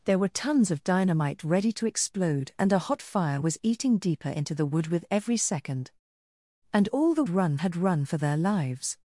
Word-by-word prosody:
There 195 -1 +4
were 195 +1 +1
tons 245 -1 +2
of 155 -2 -3
dynamite 180 -5 +1
ready 185 +8 +2
to 220 +2 -4
explode, 165 -10 -1
and 195 +1 +3
a 195 - +5
hot 285 +10 -3
fire 160 -10 -2
was 160 +1 -1
eating 230 +1 +2
deeper 155 -6 -3
into 150 +1 -4
the 155 -1 0
wood 160 +2 -1
with 170 0 -1
every 210 +4 +1
second. 135 - -2 0.8
And 205 -1 +4
all 315 +7 +3
the 310 -2 +2
run 175 -6 +1
had 175 +4 -2
run 175 -5 +1
for 165 - -3
their 150 -1 0
lives! 155 -8 -1
180 Hz, 195 wpm, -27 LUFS, 150-205 Hz, 0.8 s, a